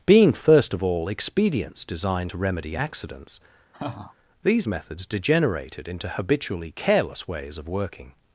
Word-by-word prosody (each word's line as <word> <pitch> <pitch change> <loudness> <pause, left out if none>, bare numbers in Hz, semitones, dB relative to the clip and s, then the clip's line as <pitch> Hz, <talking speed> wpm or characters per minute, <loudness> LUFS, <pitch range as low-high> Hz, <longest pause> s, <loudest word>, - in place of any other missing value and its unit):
Being 205 +2 +9
first 155 -8 +6
of 95 - -4
all 85 -3 -1
expedients 130 - 0
designed 90 +1 -3
to 95 - -10
remedy 85 -4 -4
accidents, - - -6 1.0
these 215 +3 +2
methods 85 0 -6
degenerated 150 - 0
into 85 -1 -7
habitually 100 - -3
careless - - 0
ways 70 0 -8
of 80 +2 -12
working. 85 -9 -7
95 Hz, 130 wpm, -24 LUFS, -, 1.0 s, Being